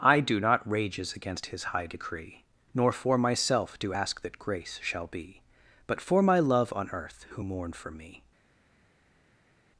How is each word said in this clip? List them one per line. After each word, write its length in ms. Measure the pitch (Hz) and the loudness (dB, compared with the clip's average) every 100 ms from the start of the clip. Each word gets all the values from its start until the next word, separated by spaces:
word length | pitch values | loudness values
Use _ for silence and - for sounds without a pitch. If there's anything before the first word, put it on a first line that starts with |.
"I 160 | 131 147 | 8 6
do 200 | 131 107 | 4 2
not 280 | 110 120 101 | 4 2 2
rages 460 | 107 104 92 90 | -2 -2 -4 -8
against 340 | 101 98 87 - | -8 -8 -8 -8
his 180 | 90 | -8
high 200 | - 90 | -6 -6
decree, 580 | 85 87 - 82 80 - _ _ _ | -6 -10 -8 -10 -10 -20 _ _ _
Nor 200 | 127 123 | 2 2
for 240 | - 127 127 | 2 0 2
myself 600 | 120 120 - 123 92 - | 4 2 2 2 0 -4
do 140 | 104 | -4
ask 320 | 95 98 - | -2 -4 -4
that 160 | - - | -10 -8
grace 420 | - 92 - - | -6 -6 -6 -8
shall 240 | - 87 85 | -6 -6 -6
be; 340 | 90 80 - _ _ _ _ - | -10 -12 -18 _ _ _ _ -6
But 140 | 113 | -4
for 200 | - 180 | 2 4
my 180 | 196 180 | 6 6
love 320 | 143 123 117 | 6 4 2
on 160 | 98 95 | -2 -4
earth 340 | 92 - - - | -6 -8 -16 -12
who 120 | - | -8
mourn 300 | 98 92 87 | -6 -4 -6
for 200 | - 80 | -8 -12
me. 340 | 80 80 - _ _ _ _ _ _ _ _ _ _ _ _ _ _ _ | -14 -16 -20 _ _ _ _ _ _ _ _ _ _ _ _ _ _ _